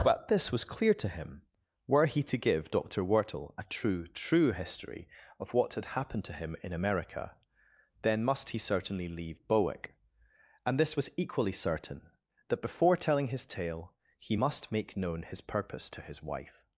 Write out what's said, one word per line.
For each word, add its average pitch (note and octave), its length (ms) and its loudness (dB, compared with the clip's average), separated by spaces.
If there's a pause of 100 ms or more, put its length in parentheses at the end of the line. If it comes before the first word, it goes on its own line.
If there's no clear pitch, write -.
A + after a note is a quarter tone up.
But - 260 4
this - 220 4
was A#2+ 120 0
clear - 320 2
to - 140 -2
him, D2+ 340 -10 (420)
were D3 220 6
he C#3+ 160 0
to - 140 2
give F2 340 2
Doctor - 320 0
Wortle F#2+ 520 0
a F#2+ 80 -8
true F2+ 440 -2
true D#3+ 440 2
history - 560 -6 (320)
of - 140 -8
what A#2+ 220 2
had - 220 -6
happened - 280 -4
to - 80 -6
him D#2+ 300 -6
in F2 100 -6
America, F2+ 640 -2 (640)
then A2 220 2
must C3 260 0
he - 80 -4
certainly F#2 500 0
leave E2 400 -8
Bowick. G#2 440 2 (760)
And C3 140 0
this D3+ 160 2
was - 220 0
equally G2 340 0
certain, - 580 -2 (400)
that - 140 0
before E3+ 340 4
telling C#3+ 300 0
his B2 180 0
tale, E2+ 480 -4 (240)
he - 180 -2
must B2+ 380 0
make G#2+ 260 -2
known E2+ 260 -2
his - 180 -6
purpose - 500 -6
to - 100 -10
his - 220 -12
wife. C#2+ 400 -10 (140)